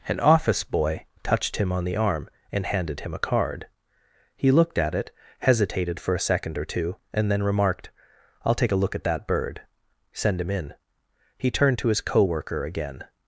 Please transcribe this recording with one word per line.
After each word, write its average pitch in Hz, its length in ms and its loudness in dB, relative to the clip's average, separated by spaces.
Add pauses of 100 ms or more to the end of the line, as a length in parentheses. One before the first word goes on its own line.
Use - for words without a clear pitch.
An 95 120 -2
office 139 440 4
boy 80 420 0 (180)
touched - 340 0
him 92 140 0
on 90 120 0
the 90 120 -2
arm 95 340 -2 (220)
and 101 140 -2
handed 82 360 -4
him 80 120 -8
a 78 60 -8
card. 78 480 -2 (680)
He 135 160 4
looked 160 260 4
at 80 180 0
it, 98 160 -4 (280)
hesitated 92 600 2
for 92 160 0
a 87 40 -4
second 85 380 -2
or 78 80 -4
two 87 300 -4 (180)
and 107 180 0
then 101 120 0
remarked: 101 480 0 (520)
"I'll 117 120 2
take 117 160 0
a 101 40 2
look 95 200 0
at - 80 -6
that 82 240 -2
bird. 80 340 -2 (500)
Send 92 300 -2
him 85 80 -4
in." 87 240 -4 (640)
He 127 140 0
turned 135 280 2
to 123 100 0
his 107 120 0
co - 220 4
worker 82 420 0
again. 73 400 -6 (240)